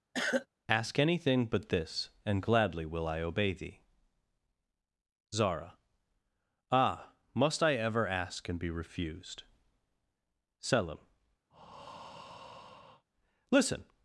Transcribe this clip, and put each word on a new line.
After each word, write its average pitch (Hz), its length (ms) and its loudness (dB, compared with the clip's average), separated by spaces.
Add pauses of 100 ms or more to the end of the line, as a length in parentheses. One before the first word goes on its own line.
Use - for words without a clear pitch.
(680)
Ask 113 300 2
anything 143 480 4
but 107 220 -2
this, - 400 -2 (160)
and 101 160 2
gladly 92 460 2
will 80 200 -4
I 80 140 -2
obey 87 320 0
thee. 82 280 -12 (1500)
Zara. 90 420 0 (960)
Ah, 120 420 2 (220)
must 143 280 2
I 156 120 4
ever 110 340 0
ask 90 400 -4
and 87 100 -4
be 85 120 -4
refused? 82 720 -6 (1160)
Selim, 87 400 0 (2500)
listen! - 400 2 (140)